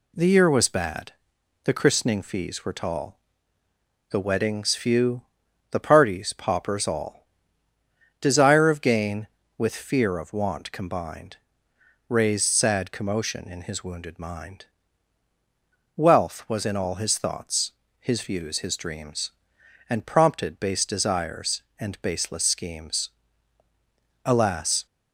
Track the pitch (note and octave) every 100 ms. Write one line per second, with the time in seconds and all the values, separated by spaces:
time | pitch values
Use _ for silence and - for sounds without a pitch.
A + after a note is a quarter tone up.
0 | _ - F3 F#3+ F3+ C3 - F#2 E2+ D2+
1 | - _ _ _ _ _ - - C#3+ -
2 | B2 G#2 - G2 E2+ - - - F#2+ E2
3 | C#2+ _ _ _ _ _ _ _ _ _
4 | _ G#2 G2 F#2+ G#2+ G#2 G#2 - A#2+ A#2+
5 | B2 B2 _ _ _ _ _ A#2+ - D3+
6 | B2 F#2 F#2+ - - F2+ - G2+ - D#2
7 | - - _ _ _ _ _ _ _ _
8 | _ _ D3 C3 C3+ D3+ D#3+ D3 B2+ A2+
9 | G#2 G#2 G#2+ _ _ - A2 - - C#3
10 | G#2+ F2+ - G#2+ G2+ E2+ - - F2+ F#2
11 | D#2+ D#2+ E2+ - _ _ _ _ _ _
12 | _ A#2 G#2+ G#2 - - A#2 G2+ F2+ -
13 | G2+ G#2+ - - - F2 F2+ F#2+ F#2 F2
14 | E2+ D#2+ E2+ E2+ D#2+ E2 - _ _ _
15 | _ _ _ _ _ _ _ _ _ -
16 | D#3+ C#3 E2+ - - A2 G#2+ G2+ F#2 F#2
17 | G#2+ - F2+ - - - - _ _ _
18 | - A#2 - F#2 D#2 - F#2+ - E2+ D#2
19 | D#2 D2+ - _ _ _ - - _ A2+
20 | - D#3 D#3+ - F2 D#2+ G2+ F#2 - F#2+
21 | G#2+ F2+ E2 - - - _ _ G#2+ F#2+
22 | G2+ E2+ - E2 - - F2 D#2+ D#2+ -
23 | - _ _ _ _ _ _ _ _ _
24 | _ _ - A#2+ G#2+ E2+ - - - _
25 | _